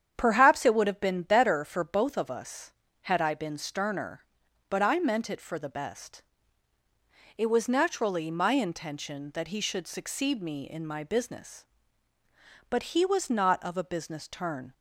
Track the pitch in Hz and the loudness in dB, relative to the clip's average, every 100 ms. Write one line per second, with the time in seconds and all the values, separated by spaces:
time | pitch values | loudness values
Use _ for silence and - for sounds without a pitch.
0 | _ - 240 214 269 302 262 220 202 196 | _ 0 2 8 8 8 4 4 2 0
1 | 196 185 170 220 240 151 151 180 160 196 | -2 -2 4 6 6 2 -2 -4 -2 0
2 | 269 202 143 120 120 - - _ _ _ | 0 -2 -6 -8 -10 -16 -18 _ _ _
3 | - 175 156 151 156 147 - - 208 180 | -2 2 2 -2 -6 -8 -8 -4 -2 -2
4 | 104 - _ _ _ _ _ 196 202 330 | -6 -12 _ _ _ _ _ 2 2 2
5 | 320 220 220 185 - 160 147 143 131 - | 2 0 -2 -10 -8 -8 -6 -6 -8 -10
6 | - - _ _ _ _ _ _ _ _ | -18 -20 _ _ _ _ _ _ _ _
7 | _ _ - - 220 226 220 254 339 - | _ _ -20 -4 2 2 4 2 2 0
8 | 214 175 160 165 190 277 190 160 165 147 | -2 0 -4 0 2 2 0 -4 -10 -10
9 | - 143 143 165 165 208 - 190 160 - | -10 -10 -8 -8 -6 -4 -4 -6 -6 -10
10 | - - 277 254 170 143 - 160 160 151 | -10 -4 -2 -2 -4 -6 -8 -8 -8 -8
11 | 147 226 240 - - - _ _ _ _ | -2 -2 -2 -14 -16 -20 _ _ _ _
12 | _ _ _ _ - - _ 240 - 330 | _ _ _ _ -20 -20 _ -4 0 0
13 | 370 392 - 220 185 - 180 175 165 175 | 2 2 0 2 4 2 0 -6 -4 -6
14 | - 160 - - 175 143 131 _ | -6 -12 -12 -8 -6 -6 -12 _